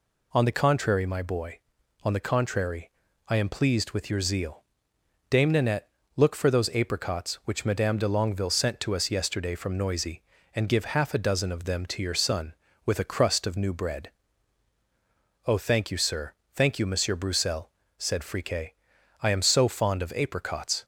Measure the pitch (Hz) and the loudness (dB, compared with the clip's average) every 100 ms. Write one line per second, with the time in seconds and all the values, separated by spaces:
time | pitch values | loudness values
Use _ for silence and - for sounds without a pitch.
0 | _ _ _ 131 120 - 143 143 - 98 | _ _ _ 2 4 4 2 4 2 2
1 | 92 92 90 90 82 - _ _ _ _ | 0 -4 -4 -6 -6 -12 _ _ _ _
2 | 107 101 - 123 123 - 90 85 - _ | -2 -2 0 0 0 -2 -2 -4 -10 _
3 | _ _ - 113 101 - 139 117 - 104 | _ _ -2 0 0 2 2 2 0 -4
4 | - 101 92 98 80 - _ _ _ _ | -2 -2 0 -2 -4 -10 _ _ _ _
5 | _ _ _ 127 147 156 120 104 _ _ | _ _ _ 4 4 4 2 0 _ _
6 | _ - 147 - 143 123 110 117 113 98 | _ 4 4 6 4 4 2 0 -2 -4
7 | - 87 - - - 104 107 101 107 110 | -4 -6 -6 -8 -6 -2 -2 2 2 2
8 | 107 104 110 98 92 - 120 113 - 92 | 0 2 0 0 0 0 0 -2 -4 -2
9 | - 98 - 101 87 85 98 92 98 87 | 0 -2 -2 -4 -4 -4 -4 -2 -2 -2
10 | 82 80 _ _ _ - 107 117 - 147 | -4 -8 _ _ _ -4 2 2 2 -2
11 | 147 120 101 95 95 87 87 90 90 - | 0 0 0 0 -2 -4 -4 -4 -4 -6
12 | 90 87 - 101 80 - _ _ - 107 | -2 -2 0 -2 -4 -14 _ _ -2 -2
13 | 98 - 117 - 104 92 98 85 87 71 | -2 2 4 4 -2 -2 -2 -2 -4 -6
14 | - _ _ _ _ _ _ _ _ _ | -10 _ _ _ _ _ _ _ _ _
15 | _ _ _ _ - 107 - 113 101 92 | _ _ _ _ 0 0 2 0 0 -2
16 | - 82 73 _ _ - 139 - 98 92 | -2 -2 -8 _ _ 0 0 2 -2 0
17 | - 90 95 87 92 80 - _ _ _ | -2 -2 0 0 -2 -4 -8 _ _ _
18 | - 92 - 101 - 87 80 _ _ _ | -4 -4 -4 -6 -4 -6 -6 _ _ _
19 | _ _ 107 98 - 135 123 - 104 95 | _ _ 0 2 4 4 2 2 0 0
20 | 87 - 143 90 - 78 - - | -4 -4 -4 -4 -6 -8 -6 -6